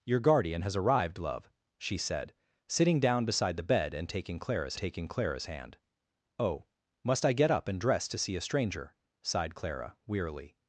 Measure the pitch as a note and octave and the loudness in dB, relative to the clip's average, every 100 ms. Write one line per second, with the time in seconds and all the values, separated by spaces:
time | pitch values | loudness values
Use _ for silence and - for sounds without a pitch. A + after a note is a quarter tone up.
0 | - B2 B2+ D3+ E2+ E2 G2 G2 G2 C#3 | 2 4 6 6 4 0 0 2 4 4
1 | E2+ F2 D#2+ A#1+ - _ _ _ - F#2+ | 2 -4 -4 -6 -10 _ _ _ -6 -4
2 | - D#2 B1 _ _ _ _ - E3+ D#3+ | -2 -4 -6 _ _ _ _ 2 4 6
3 | B2 B2 A2+ G#2 F#2+ F2 E2 A#2+ D2 D2 | 4 2 0 0 0 -2 2 2 2 -4
4 | E2+ G2 - E2+ - A2 C2+ - F#2 F2 | -4 -6 -6 -6 -2 -2 -2 -4 -6 -4
5 | E2 - G2 C2+ - D2+ B1 - _ _ | -6 -2 -2 -4 -6 -10 -12 -18 _ _
6 | _ _ _ - G#2+ D2 - _ _ _ | _ _ _ -2 -2 -2 -10 _ _ _
7 | A#2 C3 D3 B2 D#3 B2 - F#2+ A2+ G2 | -2 2 2 4 4 2 0 -2 2 0
8 | - G#2+ - F2+ - C#3+ A2+ E2+ C#2 _ | -2 -6 -4 -4 -2 -2 -2 -4 -10 _
9 | _ _ - G2 E2 - F2 C2+ A#1 - | _ _ -4 -2 -4 -6 -6 -6 -8 -12
10 | - G#2 E2+ C#2+ D2 _ | -6 -4 -2 -6 -12 _